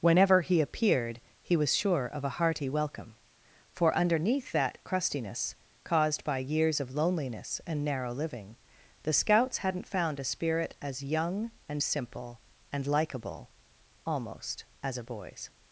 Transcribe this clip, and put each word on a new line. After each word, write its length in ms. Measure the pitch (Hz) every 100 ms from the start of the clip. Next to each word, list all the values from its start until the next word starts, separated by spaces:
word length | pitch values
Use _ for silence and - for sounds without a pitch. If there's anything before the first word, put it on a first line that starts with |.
Whenever 400 | 165 170 190 185
he 200 | 160 175
appeared 600 | 147 - 220 143 117 117 _ _
he 140 | -
was 200 | 165 147
sure 320 | - 202 165 123
of 160 | 143
a 60 | 135
hearty 380 | - 165 160 135
welcome, 480 | 147 151 - 87 - _ _ _ - _
for 220 | - 165
underneath 560 | - 175 165 175 277 -
that 260 | 151 135 -
crustiness, 720 | - 185 - 139 107 113 - - _ _
caused 400 | - 165 156 151
by 160 | - 131
years 400 | 131 156 160 151
of 160 | 127
loneliness 680 | 135 170 180 135 107 - -
and 200 | - 151
narrow 260 | 147 135 123
living, 460 | 123 156 120 98 113 _ - - _
the 100 | -
scouts 460 | 151 - 214 254 -
hadn't 280 | 190 180 -
found 320 | 185 165 139
a 40 |
spirit 520 | 135 - 165 160 165 -
as 220 | 143 131
young 480 | 139 156 170 190 226 - -
and 160 | 147
simple 580 | - 147 123 127 123 120 _ _ _
and 140 | 139 135
likable, 640 | 147 160 123 101 80 120 _ _ _ _ _ -
almost, 580 | 147 110 - - - - _
as 160 | 139 123
a 60 |
boy's. 460 | 117 113 87 - - _ _